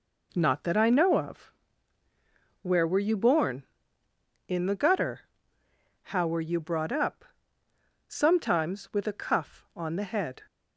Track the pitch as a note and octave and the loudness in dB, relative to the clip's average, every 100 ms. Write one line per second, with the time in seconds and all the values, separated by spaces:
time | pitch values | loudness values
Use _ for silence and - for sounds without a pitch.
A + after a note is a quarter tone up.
0 | _ _ _ F3+ D#3+ C3+ E3+ G3 A3+ B3+ | _ _ _ 0 0 0 0 2 4 4
1 | F#4 A3+ C#3+ - - _ _ _ _ _ | 4 2 0 -12 -20 _ _ _ _ _
2 | _ _ _ _ _ _ F3+ F3+ E3 F#3+ | _ _ _ _ _ _ 0 2 2 0
3 | G3+ G#3+ A3+ D4+ E3 C3 - _ _ _ | 0 2 2 2 0 -4 -12 _ _ _
4 | _ _ _ _ _ F3+ F3+ G3+ D4+ F#4 | _ _ _ _ _ -2 -2 0 0 2
5 | D3 A#2 _ _ _ _ _ _ _ _ | -2 -6 _ _ _ _ _ _ _ _
6 | - G3 E3+ E3 D#3+ E3+ D#3 E3 D#3+ C#4+ | -6 -2 -2 -2 -2 -4 -2 -4 -4 -2
7 | A3 _ - _ _ _ _ _ _ _ | -4 _ -20 _ _ _ _ _ _ _
8 | _ - D4+ F4+ A#3 E3+ D#3+ G3 - G3+ | _ 0 2 2 2 0 0 -6 -6 -4
9 | G#3 - - G#3+ - - _ - D#3+ E3+ | -4 -8 -2 -2 -2 -20 _ -8 -6 -4
10 | G3+ A3 D3+ - - _ _ | -4 -4 -4 -8 -20 _ _